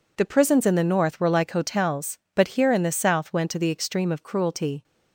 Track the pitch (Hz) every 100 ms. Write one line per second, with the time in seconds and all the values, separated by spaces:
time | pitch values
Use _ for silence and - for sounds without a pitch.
0 | _ - 190 269 285 277 220 180 170 190
1 | 160 - 170 165 160 175 160 208 180 143
2 | - - _ - 190 - 262 220 175 -
3 | 196 165 - 170 165 170 170 165 - 185
4 | 180 156 - 196 175 - 156 143 _ _
5 | _